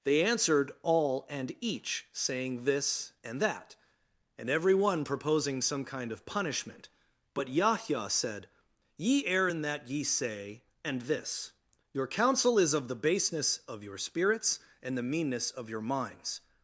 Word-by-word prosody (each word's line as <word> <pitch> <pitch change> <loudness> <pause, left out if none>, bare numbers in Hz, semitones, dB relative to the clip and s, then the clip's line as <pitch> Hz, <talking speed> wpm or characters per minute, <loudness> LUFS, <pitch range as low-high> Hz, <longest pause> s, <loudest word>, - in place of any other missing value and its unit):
They 145 +4 +4
answered 160 - +4
all 150 -5 +2
and 135 -3 -6
each, 230 -4 -3
saying 130 -2 -2
this 140 0 +1
and - - -8
that, - - -1 0.6
and 120 - -8
every 165 +7 +4
one 190 -5 +3
proposing 140 0 0
some 135 +2 +1
kind 125 -3 -7
of 110 - -10
punishment; - - -4 0.5
but 140 -2 -3
Yahya 225 - +1
said, - - 0 0.5
"Ye 280 +3 +3
err 185 +1 +4
in 170 -3 -1
that 150 -3 -4
ye 145 +1 -3
say 105 -1 -1 0.2
and 130 -4 -3
this - - -3 0.4
your 135 -2 -3
counsel 245 - +4
is 170 -6 +6
of 145 -5 0
the 130 - -5
baseness 160 - +2
of 105 -2 -11
your 100 -1 -12
spirits 195 - +2 0.2
and 130 0 -5
the 120 - -2
meanness 130 -3 -1
of 125 -3 -11
your 110 0 -7
minds. 135 +3 -4
140 Hz, 155 wpm, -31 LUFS, 130-175 Hz, 0.6 s, is